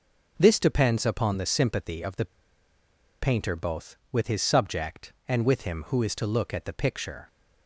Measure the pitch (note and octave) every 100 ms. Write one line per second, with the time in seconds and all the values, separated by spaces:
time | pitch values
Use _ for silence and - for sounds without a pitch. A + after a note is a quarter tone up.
0 | _ _ _ - F#3+ - D#3+ - B2+ A2+
1 | A#2+ - A2 G2 F2+ - B2 G2+ - D#2+
2 | F#2+ - A2+ _ _ _ _ _ _ _
3 | _ _ C3 A#2+ G2 E2+ F2 E2 - -
4 | _ A#2+ A2 G#2 - C#3+ G#2 F2 D#2 -
5 | - _ - B2+ A#2 C3+ F#2+ E2 D#2 B2+
6 | G#2+ - G#2+ A2+ G2 G2 - - C3+ -
7 | - - - _ _ _